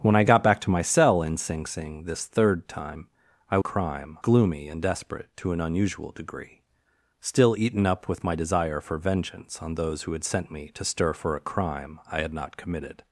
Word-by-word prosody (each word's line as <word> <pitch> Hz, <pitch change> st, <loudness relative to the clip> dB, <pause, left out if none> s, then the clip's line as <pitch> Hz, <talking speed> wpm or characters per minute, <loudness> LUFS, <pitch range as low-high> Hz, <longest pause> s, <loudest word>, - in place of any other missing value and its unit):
When 105 Hz, -1 st, +6 dB
I 105 Hz, -, +8 dB
got 115 Hz, +1 st, +8 dB
back 105 Hz, -1 st, +6 dB
to -, -, 0 dB
my 90 Hz, -2 st, +3 dB
cell 85 Hz, +1 st, +6 dB
in 80 Hz, 0 st, -3 dB
Sing 80 Hz, -1 st, -4 dB
Sing 75 Hz, 0 st, -9 dB
this 85 Hz, -1 st, -5 dB
third 100 Hz, -7 st, +2 dB
time -, -, -11 dB, 0.4 s
I 95 Hz, -, +4 dB
crime 80 Hz, -6 st, -3 dB
gloomy 95 Hz, -12 st, +3 dB
and 80 Hz, +2 st, -9 dB
desperate -, -, -5 dB
to 90 Hz, -, -3 dB
an 85 Hz, -, -3 dB
unusual 85 Hz, +4 st, -2 dB
degree, -, -, -13 dB, 0.6 s
still 120 Hz, -4 st, +5 dB
eaten 105 Hz, -2 st, +1 dB
up 90 Hz, +1 st, -1 dB
with 95 Hz, +1 st, -4 dB
my 85 Hz, -2 st, 0 dB
desire 80 Hz, -2 st, -1 dB
for 80 Hz, -, -6 dB
vengeance 95 Hz, +2 st, -4 dB
on 80 Hz, +1 st, -7 dB
those 80 Hz, -2 st, -3 dB
who 85 Hz, -, -6 dB
had 80 Hz, -1 st, -5 dB
sent 90 Hz, -4 st, -2 dB
me 75 Hz, -1 st, -11 dB
to -, -, -9 dB
stir -, -, +1 dB
for -, -, -3 dB
a -, -, -9 dB
crime 75 Hz, +3 st, -5 dB
I 80 Hz, -, -1 dB
had 80 Hz, 0 st, -5 dB
not 80 Hz, -, -8 dB
committed. 80 Hz, -5 st, -8 dB
85 Hz, 205 wpm, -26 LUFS, 80-95 Hz, 0.6 s, I